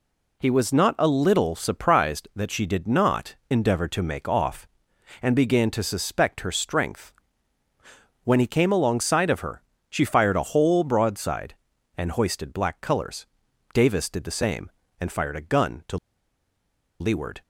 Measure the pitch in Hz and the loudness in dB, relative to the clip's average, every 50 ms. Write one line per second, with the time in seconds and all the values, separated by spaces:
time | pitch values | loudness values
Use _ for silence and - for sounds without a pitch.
0 | _ _ _ _ _ _ _ _ - 131 123 131 117 - 139 139 185 226 - - | _ _ _ _ _ _ _ _ 0 2 2 2 2 4 4 4 4 4 2 2
1 | 156 160 139 135 143 180 208 180 98 82 82 - - - 98 _ - 170 170 127 | 0 2 2 2 4 4 4 4 2 0 -2 -4 -4 -4 -4 _ 2 2 4 4
2 | 80 76 76 - - - _ 95 104 101 - - 110 82 98 92 80 101 123 175 | 2 0 -4 -6 -10 -14 _ -6 -6 -6 -2 -4 -2 -2 -2 -2 0 0 0 2
3 | 208 175 71 57 - - - _ _ _ 131 117 107 107 95 80 87 82 - 104 | 2 2 0 -2 -8 -12 -20 _ _ _ -2 2 2 2 2 2 -2 -4 -4 -4
4 | 90 80 73 69 - - 98 117 78 65 - - - _ _ _ _ _ _ _ | -4 -4 -6 -6 -4 -2 0 0 0 -2 -4 -8 -20 _ _ _ _ _ _ _
5 | _ - - - - 127 120 135 135 110 127 120 117 113 - 113 92 - 107 92 | _ -20 -16 -4 -2 0 2 2 2 4 4 2 2 2 0 -4 -4 -4 -4 -6
6 | - - - - 156 - _ - - 95 - - - - - 156 113 62 - - | -6 -4 0 0 0 0 _ -6 -8 -6 -4 -4 -6 -2 -2 -2 -2 -4 -8 -16
7 | - - _ _ _ _ _ _ _ _ _ _ _ _ _ _ _ - - _ | -20 -20 _ _ _ _ _ _ _ _ _ _ _ _ _ _ _ -20 -20 _
8 | _ _ _ _ _ 120 123 127 123 117 - 156 170 190 202 190 147 120 117 120 | _ _ _ _ _ 2 2 2 2 2 2 0 2 2 2 2 2 2 0 0
9 | - - 160 160 185 170 135 - - 73 55 - _ _ _ _ _ _ - - | 0 0 0 0 2 0 -2 -2 -4 -10 -10 -10 _ _ _ _ _ _ -2 -2
10 | 147 - - 123 110 101 92 87 - - - 151 151 165 175 175 170 143 127 107 | 0 2 4 4 4 4 2 0 -2 0 2 2 4 4 2 2 2 2 2 2
11 | 113 113 104 - - 90 67 53 50 - - _ _ _ _ _ _ _ _ - | 2 0 -2 -4 -6 -6 -6 -6 -8 -12 -18 _ _ _ _ _ _ _ _ -6
12 | 87 85 - - 110 92 - - 87 67 - 98 98 87 - _ - - 151 104 | -6 -4 0 0 0 0 -2 -6 -10 -10 -4 -4 -4 -4 -4 _ -4 -2 -2 -2
13 | 65 - - - - _ _ _ _ _ _ _ _ _ _ 120 120 135 104 85 | -2 -8 -12 -14 -16 _ _ _ _ _ _ _ _ _ _ 4 4 4 4 0
14 | - - - 87 - 80 - - - 110 78 53 - - _ _ _ _ _ _ | -4 -4 -6 -8 -8 -6 -4 -2 -2 -2 -2 -4 -10 -14 _ _ _ _ _ _
15 | 90 87 - - 78 71 73 78 76 _ 135 139 113 69 58 73 - - - 90 | -6 -4 -2 -4 -4 -4 -6 -10 -4 _ 0 0 0 0 -4 -12 -10 -8 -8 -8
16 | _ _ _ _ _ _ _ _ _ _ _ _ _ _ _ _ _ _ _ _ | _ _ _ _ _ _ _ _ _ _ _ _ _ _ _ _ _ _ _ _
17 | 85 110 110 78 71 55 50 - _ | -2 -2 -2 -2 -4 -8 -10 -14 _